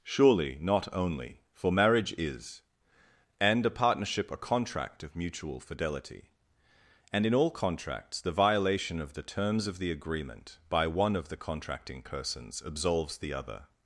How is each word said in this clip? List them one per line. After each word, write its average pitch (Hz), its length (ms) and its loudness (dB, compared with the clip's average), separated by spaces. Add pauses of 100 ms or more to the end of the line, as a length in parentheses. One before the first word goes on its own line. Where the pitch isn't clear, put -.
Surely 87 560 6
not 92 340 2
only, 85 480 -2 (120)
for - 180 0
marriage 104 460 4
is 69 440 -6 (800)
and 110 260 4
a 113 60 4
partnership 107 600 0
a 71 60 -6
contract - 680 -4
of 76 120 -14
mutual 82 440 -6
fidelity 71 720 -6 (840)
and 104 120 2
in 113 80 4
all 151 180 4
contracts 78 720 -4
the 90 100 -2
violation 98 680 2
of 73 120 -8
the - 100 -8
terms 104 440 -2
of 92 120 -8
the 90 120 -2
agreement 76 680 -8 (120)
by 82 180 2
one 98 280 2
of 82 140 -4
the - 80 -8
contracting 71 640 -8
persons 62 640 -8
absolves 82 520 -2
the 73 160 -6
other. 57 300 -8 (220)